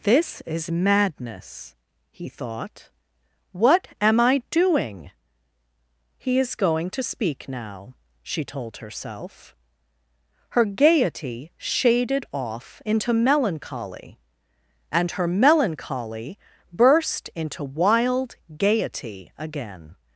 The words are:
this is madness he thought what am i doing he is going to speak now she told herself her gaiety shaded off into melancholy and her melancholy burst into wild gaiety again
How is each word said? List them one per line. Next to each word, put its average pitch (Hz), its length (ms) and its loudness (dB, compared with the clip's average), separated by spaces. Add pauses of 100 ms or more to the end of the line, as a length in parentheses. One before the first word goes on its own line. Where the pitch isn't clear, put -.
this 262 440 2
is 165 240 -4
madness 170 1040 -2 (340)
he - 180 -12
thought 120 640 -10 (600)
what 240 380 4 (120)
am 220 180 4
i 254 300 4
doing 175 640 0 (1040)
he 254 220 0
is 254 160 -2
going 165 360 0
to 262 120 -4
speak - 440 -4
now 110 460 -8 (300)
she - 200 -6
told 123 340 -8
herself 113 800 -12 (1000)
her 233 80 4
gaiety 196 920 0
shaded 247 760 0
off 120 520 -6
into 214 280 0
melancholy 196 1080 -2 (680)
and 175 300 0
her 175 80 2
melancholy 165 1120 2 (340)
burst 254 640 4
into 160 300 -4
wild 226 720 0 (220)
gaiety 139 800 -2
again 104 560 -8 (200)